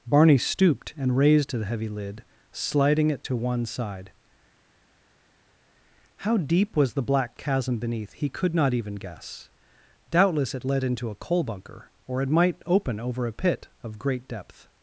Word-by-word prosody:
Barney 145 +3 +8
stooped 170 +6 +2
and 130 -3 0
raised 145 +1 +5
the 115 -4 -3
heavy 110 +1 -4
lid, 105 +1 -8 0.3
sliding 150 +2 +2
it 145 - -7
to 130 -3 -2
one 120 0 -2
side. 100 -5 -7 2.0
How 225 +3 0
deep 185 +5 +1
was 140 -5 +3
the 140 - -1
black 130 -2 0
chasm 130 -4 -1
beneath 115 -2 -5
he 145 - -3
could 180 +4 -2
not 140 -6 +3
even 105 -4 -3
guess. 90 -10 -11 0.6
Doubtless 165 - +3
it 130 - -8
led 135 0 0
into 125 -2 -2
a 105 - -8
coal 175 - -1
bunker, 105 -8 -11 0.2
or 130 0 -3
it 135 - -1
might 170 +3 +3
open 175 - +1
over 125 +1 -3
a 115 - -5
pit 180 - -1 0.2
of 110 -2 -10
great 130 0 -3
depth. 110 -6 -12
130 Hz, 165 wpm, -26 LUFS, 115-150 Hz, 2.0 s, Barney